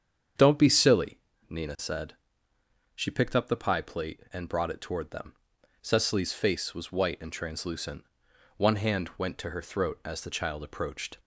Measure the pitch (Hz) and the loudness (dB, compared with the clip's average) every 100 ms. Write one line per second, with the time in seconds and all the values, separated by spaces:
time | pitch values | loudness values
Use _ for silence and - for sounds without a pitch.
0 | _ _ _ - 139 147 147 - 143 107 | _ _ _ 6 8 10 6 8 6 6
1 | - - _ _ _ 80 76 71 - 80 | 4 -8 _ _ _ -6 -6 -8 -6 -6
2 | 78 - _ _ _ _ _ _ _ - | -6 -14 _ _ _ _ _ _ _ -8
3 | - - 123 127 - 117 - 87 - 85 | -6 -2 0 0 0 -4 0 -2 -2 -8
4 | 80 - - 90 87 85 85 - - 87 | -8 -10 -12 -10 -4 -2 -2 -4 -6 -6
5 | 76 - - _ _ _ _ _ - 110 | -6 -10 -12 _ _ _ _ _ 0 2
6 | - 104 87 - 104 85 - 82 - 90 | 2 0 -2 0 0 0 -4 -8 -6 0
7 | 92 76 80 - 82 78 90 82 - 73 | 0 0 -10 -8 -8 -6 -6 -6 -8 -10
8 | _ _ _ _ _ _ 101 107 110 101 | _ _ _ _ _ _ 2 4 0 -2
9 | 85 - 92 - 87 85 - 98 87 71 | -4 -4 -6 -4 -8 -8 -6 -2 -2 -2
10 | - 82 85 - 82 76 73 - 78 - | -8 -8 -8 -6 -4 -6 -10 -6 -6 -6
11 | - - | -10 -10